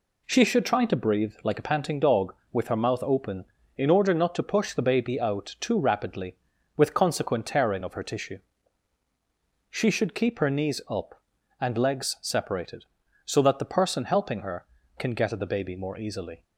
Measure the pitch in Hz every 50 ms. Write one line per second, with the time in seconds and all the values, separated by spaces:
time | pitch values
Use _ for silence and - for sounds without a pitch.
0 | _ _ _ _ _ - - 262 233 - - 247 - - 233 254 247 226 196 127
1 | - 110 104 104 107 107 - - - 110 101 - - - 156 151 135 - 151 139
2 | 151 147 120 101 95 87 - _ _ _ - 123 - - 120 110 117 123 127 120
3 | - 143 135 131 - - 95 92 95 _ _ _ _ _ _ - 135 143 175 202
4 | 202 196 180 160 175 175 - - - - - 208 - - - - 123 127 131 131
5 | 117 - 120 - 120 110 104 101 - - - _ - - 233 208 143 123 104 104
6 | - 95 - 101 92 92 - _ _ _ _ _ _ _ _ - 147 - - -
7 | 190 175 143 - 147 - 127 117 113 - - 147 131 110 98 95 87 90 - 101
8 | 92 - - 104 - - 98 90 _ _ _ _ _ _ _ _ _ _ _ _
9 | _ _ _ _ _ _ _ _ _ _ _ _ _ _ - - - 220 - -
10 | 220 170 - - 226 240 233 - 151 143 139 143 151 151 131 - - - 117 95
11 | - - - _ _ _ _ _ _ _ _ _ 135 127 113 113 123 135 139 135
12 | 123 - - _ - - - 113 - - 101 92 82 - - 87 - _ _ _
13 | _ _ _ _ _ - - 147 135 139 135 - 135 - - 180 190 175 - 147
14 | 120 - 135 151 - - 127 98 95 98 87 87 _ _ _ _ _ _ _ -
15 | - 127 117 104 117 101 117 98 101 92 110 101 95 92 90 92 95 92 98 95
16 | 110 107 101 110 87 82 82 82 _ _ _